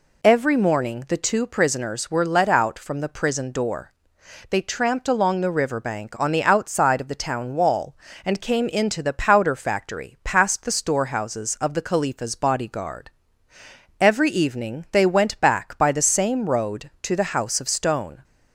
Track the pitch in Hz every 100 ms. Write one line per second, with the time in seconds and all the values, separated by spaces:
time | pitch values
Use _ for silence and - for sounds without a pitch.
0 | _ _ 208 233 269 277 185 147 123 117
1 | 135 170 - 226 240 - 160 135 117 113
2 | - 160 170 175 196 143 113 - - 143
3 | 147 - 151 139 127 127 120 82 62 _
4 | _ _ - - - 196 - - 240 254
5 | 269 240 185 190 180 165 135 120 120 107
6 | 107 - 147 160 147 208 - - 143 131
7 | 131 139 165 120 123 143 175 110 - _
8 | - - - 196 - 233 240 208 214 175
9 | 143 139 - 208 175 131 127 101 - 90
10 | 65 _ - 190 190 - - - - 143
11 | 131 123 107 110 110 - 151 147 - 170
12 | 143 - 117 - 135 127 117 110 90 62
13 | - _ _ _ _ - - - _ _
14 | 196 220 302 214 147 120 113 131 170 202
15 | 190 190 208 - 151 107 - - 147 143
16 | - - 202 254 196 123 107 107 - _
17 | - 180 196 143 113 - 135 - 202 147
18 | 90 95 _ _ _